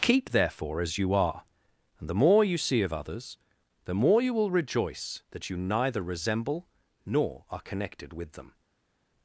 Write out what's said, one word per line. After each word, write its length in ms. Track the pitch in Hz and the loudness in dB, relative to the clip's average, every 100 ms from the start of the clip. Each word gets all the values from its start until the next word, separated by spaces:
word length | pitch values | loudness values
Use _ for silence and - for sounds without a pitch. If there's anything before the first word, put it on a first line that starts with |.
Keep 300 | - 262 - | 6 4 4
therefore 500 | 113 82 - 76 78 | 2 2 0 -4 -2
as 160 | 85 - | -2 0
you 160 | 92 | 2
are, 300 | 98 87 - - _ _ _ _ _ | 4 2 -2 -18 _ _ _ _ _
and 100 | 78 | -4
the 60 | |
more 280 | 90 147 208 | 2 6 6
you 140 | 208 175 | 4 0
see 240 | - 123 | 0 2
of 100 | 95 | 2
others, 460 | 78 73 98 - - _ _ _ _ | -2 -6 -10 -10 -18 _ _ _ _
the 80 | - | -4
more 260 | 92 135 220 | 2 4 4
you 140 | 254 | 2
will 160 | 233 208 | 0 2
rejoice 720 | 180 139 123 90 65 - - _ | 0 0 -2 -2 -4 -12 -12 _
that 220 | 92 - | -12 -6
you 60 | 90 | -4
neither 440 | 92 110 131 107 | 0 0 0 -2
resemble 680 | 87 87 98 110 117 160 - _ _ _ | -4 -4 -2 -2 -2 -6 -8 _ _ _
nor 400 | - 135 107 65 - | -2 0 0 -4 -10
are 100 | 90 | -10
connected 500 | - 98 98 - 73 | -6 -6 -6 -8 -12
with 200 | 82 82 | -10 -10
them." 240 | - 67 _ _ _ _ _ _ _ | -12 -16 _ _ _ _ _ _ _